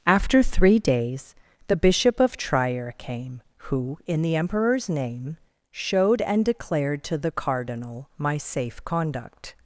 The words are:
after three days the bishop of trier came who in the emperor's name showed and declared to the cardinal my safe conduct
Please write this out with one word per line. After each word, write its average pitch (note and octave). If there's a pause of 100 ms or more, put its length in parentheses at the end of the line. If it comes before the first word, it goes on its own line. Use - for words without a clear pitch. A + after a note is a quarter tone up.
after G3
three G3+
days B2 (320)
the G3+
bishop F#3
of B3+
trier B2
came B2 (160)
who C3 (100)
in D#3+
the E3
emperor's G#3+
name C3 (340)
showed G3
and G#3+
declared D3
to E3
the D#3
cardinal A#2+
my D3
safe -
conduct D#3 (100)